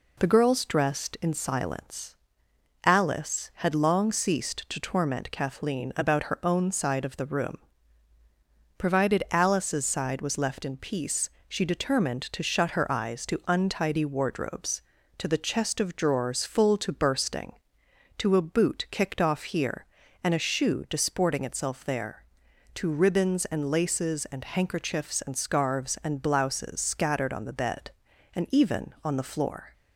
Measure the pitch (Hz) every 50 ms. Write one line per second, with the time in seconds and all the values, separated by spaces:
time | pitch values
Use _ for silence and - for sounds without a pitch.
0 | _ _ _ - - 170 220 226 233 247 254 - - - - 156 139 139 139 -
1 | - - - - - 165 151 - - - 131 127 95 82 - - - _ - -
2 | - - - _ _ _ _ _ _ _ _ _ _ _ _ _ - 170 180 202
3 | 196 156 - - 151 - - - - - _ - - 170 160 151 151 156 175 185
4 | 208 220 214 - - 208 170 127 - - - - - _ - 151 - - - 185
5 | 170 143 131 - - - - - 143 139 - - - 147 139 127 123 131 - -
6 | 147 156 151 147 - - - - - 175 175 180 180 185 - - - 143 135 135
7 | 135 135 - - 135 143 147 143 123 - - - _ _ _ _ _ _ _ _
8 | _ _ _ _ _ _ _ _ _ _ _ _ _ _ _ _ - 180 185 190
9 | 196 208 208 185 - - - 170 180 190 196 190 - - - 147 139 - - 156
10 | 135 131 131 - - 143 - - 143 135 135 - - 143 135 131 - - 226 180
11 | 143 151 - - - - _ _ _ _ - - 185 160 180 - - - 277 262
12 | 180 131 120 127 - - - - 170 - - - 170 170 - 180 147 - 135 117
13 | 110 113 117 120 - - - - _ - 175 180 190 190 - - 165 156 151 156
14 | 151 143 139 135 135 123 - - - - - - - - - - _ _ _ _
15 | _ _ _ - - 160 160 151 - - - 226 214 - - - 208 180 - -
16 | - 151 139 123 123 123 123 - - - - 226 214 214 208 202 - - 151 -
17 | 151 139 135 - - - - - - - - _ _ _ _ _ _ _ _ _
18 | _ _ _ - - 202 190 185 165 165 _ 233 208 147 - - - _ - -
19 | 196 - - - 180 160 151 - - - - 165 139 120 - - - _ _ _
20 | _ _ _ _ - 180 170 160 - - - - 294 226 131 - 69 _ - 147
21 | - - _ - 185 170 147 135 135 120 - - - 135 127 - - - 135 117
22 | 107 107 - - _ _ _ _ _ _ _ _ _ - - - - 165 151 143
23 | 185 196 175 196 190 185 185 180 - - 165 156 147 139 147 165 175 170 - -
24 | 175 160 160 147 - - - 131 - - - 185 185 180 - 170 - - - 156
25 | 147 - - - - - 131 - - - - 147 139 131 135 135 131 131 - -
26 | - 156 147 135 - 147 147 139 135 135 - - - - - - - - - -
27 | 170 151 147 143 135 131 123 - 110 123 131 - 127 113 - - - - - _
28 | _ _ _ _ _ _ - 190 170 - - 277 285 175 - - - - - -
29 | - 156 143 131 131 - - - 143 - - - - - _ _ _ _ _